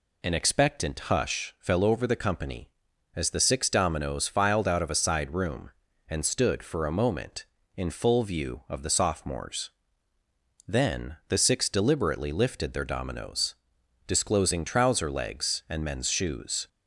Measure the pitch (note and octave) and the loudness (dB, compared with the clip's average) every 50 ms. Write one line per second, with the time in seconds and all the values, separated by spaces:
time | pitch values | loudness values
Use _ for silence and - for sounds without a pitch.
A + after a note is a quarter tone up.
0 | _ _ _ _ - F#2 E2+ D#2 - - - - C#3 D3+ - - - D2+ C2+ - | _ _ _ _ -4 -2 -2 0 0 0 4 4 2 2 2 -2 -4 -4 -4 -6
1 | - - G#2 D#2 A#1+ - - - - - _ _ - - F#2 F2 G2 G#2+ A2+ A2+ | 0 0 2 2 2 -2 -4 -6 -8 -10 _ _ -2 0 2 4 4 4 4 2
2 | B2 A#2 B2 - - G#2 F2 - - C#2 B1 A1+ - _ _ _ _ _ _ _ | 0 -2 -2 0 0 -2 -2 -2 -6 -8 -8 -10 -12 _ _ _ _ _ _ _
3 | _ _ _ - E2 - - E2 - - C3 C3 - - - G#2+ F#2 F2 D#2+ D2+ | _ _ _ -4 -4 -2 0 2 2 2 2 2 0 0 2 2 2 2 2 0
4 | D2 C#2+ C#2+ C#2+ - - - G2+ G2+ G2+ G#2 A2 G2 F#2 F2 F2 E2+ D2 D#2+ - | -2 -2 -2 -2 -4 -2 0 2 2 4 4 2 2 2 2 2 0 0 0 0
5 | - F#2 E2 D#2 D2 C2+ D2+ F#2 F#2 E2 C2+ A1+ G1+ - _ _ _ _ _ _ | 0 0 0 0 -2 -2 -2 -2 -2 -2 -4 -8 -12 -16 _ _ _ _ _ _
6 | _ - E2 D#2 D2+ - - - B2+ G#2+ C#2+ - - - - E2 D#2 D2+ D#2+ F#2+ | _ -6 -4 -2 -2 -2 0 2 2 2 2 0 -4 -6 -4 -2 0 0 2 2
7 | A#2 B2+ F2+ C2+ G1+ - _ - - _ _ _ _ _ _ - F#2 E2 - - | 2 2 0 -2 -6 -10 _ -16 -18 _ _ _ _ _ _ -4 -4 -4 -4 0
8 | - A#2+ A#2+ B2 A#2 G2 F2+ D#2+ C#2 B1+ A#1+ D#2 - - D#2+ C#2+ C#2+ D2+ - - | 2 4 4 4 2 0 -2 -2 -2 -4 -6 -8 -8 -8 -8 -6 -2 0 2 2
9 | F#2+ E2 D2+ - - D2 C2+ A1+ G1+ G1+ - - - - _ _ _ _ _ _ | 2 2 0 -4 -8 -8 -8 -8 -8 -8 -8 -8 -10 -10 _ _ _ _ _ _
10 | _ _ _ _ _ _ _ _ _ _ _ _ _ - G#2 A#2+ C#3 A2 C#2 B1 | _ _ _ _ _ _ _ _ _ _ _ _ _ 0 2 2 2 2 0 -4
11 | A#1+ C2 D#2 - _ _ F#2+ - - - C3 - - - - G2+ G2+ B2+ D#3+ C#3+ | -6 -8 -12 -14 _ _ 0 2 4 2 2 2 0 -2 0 2 4 4 2 2
12 | G#2+ D#2 C2+ A#1+ D2 D2 D2 F2+ A#2 C3 - - - C#2 - C#2 C#2 C2 C#2 B1+ | 2 0 0 -2 -4 -4 0 0 0 0 0 -4 -6 -4 -4 -6 -4 -4 -4 -4
13 | B1+ C2 B1 A#1 G#1 G1+ - - - - - _ _ _ _ _ _ _ _ _ | -4 -6 -6 -8 -10 -8 -2 -2 -2 -2 -4 _ _ _ _ _ _ _ _ _
14 | _ - F#2 - - - G#2+ G2+ F#2+ - F2+ E2+ D#2 - - A#2+ B2 C3 B2 - | _ -2 -2 -2 2 4 4 4 4 4 2 0 -2 0 2 4 4 4 4 2
15 | E2 D2 C#2 C#2 A#1+ G1+ - - - - - - _ _ D#2+ D#2+ D#2 D2+ C#2 B1+ | 0 -2 -2 -2 -4 -4 -6 -6 -4 -4 -4 -4 _ _ -4 -2 -2 -2 -4 -2
16 | B1 - - - G2 E2 C#2 A1+ - - - - - _ _ _ _ | -2 -2 0 0 0 0 -2 -4 -6 -6 -6 -6 -6 _ _ _ _